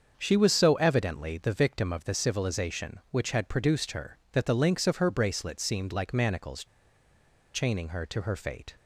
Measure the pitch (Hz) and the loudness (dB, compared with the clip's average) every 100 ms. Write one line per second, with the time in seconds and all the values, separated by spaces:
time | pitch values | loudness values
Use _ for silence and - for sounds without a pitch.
0 | _ _ - 202 208 - 170 147 160 131 | _ _ 0 6 6 6 6 6 4 4
1 | 95 78 78 82 - 101 143 - 92 82 | 0 -6 -6 -4 -4 2 0 2 -2 -2
2 | - 98 127 101 95 87 87 - - - | -4 -2 -2 0 -2 -2 -4 -6 -10 -12
3 | _ 131 - 120 101 - 135 156 - 87 | _ -4 0 -2 -2 0 2 0 -2 -8
4 | - - _ 131 - 120 160 185 - - | -12 -18 _ -2 2 2 2 2 0 0
5 | 180 120 107 - 85 76 - 101 95 92 | 0 2 -2 -2 -8 -6 -4 -4 -4 -4
6 | 95 123 117 87 - 65 - _ _ _ | -2 0 0 -2 -6 -12 -16 _ _ _
7 | _ _ _ _ _ - 131 101 82 87 | _ _ _ _ _ -2 -2 -2 -4 -6
8 | 80 113 110 95 78 64 - - | -4 -6 -4 -4 -6 -10 -16 -20